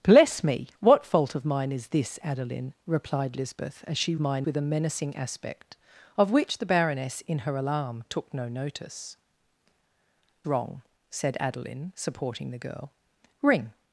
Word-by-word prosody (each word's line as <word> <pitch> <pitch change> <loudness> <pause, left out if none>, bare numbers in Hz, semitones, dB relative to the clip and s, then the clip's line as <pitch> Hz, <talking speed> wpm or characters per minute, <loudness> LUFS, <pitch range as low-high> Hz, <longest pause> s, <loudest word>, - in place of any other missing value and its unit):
"Bless 285 - +10
me! 140 -7 0
what 265 +7 +8
fault 155 -6 +2
of 150 - -4
mine 140 -2 0
is 130 -4 -6
this, 145 -9 0
Adeline?" 130 -3 -5
replied 140 -5 -1
Lisbeth, 130 -2 -7
as 155 -4 -2
she 170 - +2
mine 140 -2 0
with 150 0 -2
a 150 - +1
menacing 155 0 -1
aspect, 130 -2 -8 0.4
of 200 -1 +5
which 290 - +3
the 235 - -4
Baroness, 150 -8 +2
in 160 -4 -3
her 145 -1 -3
alarm, 135 -4 -3
took - - -6
no 120 -3 -5
notice. 135 +4 -8 1.3
"wrong," - - -2 0.3
said - - -2
Adeline, 130 +6 -5
supporting 120 - -6
the 60 - -9
girl. - - -11 0.5
"Ring." 110 -1 +4
140 Hz, 150 wpm, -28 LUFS, 130-160 Hz, 1.3 s, Bless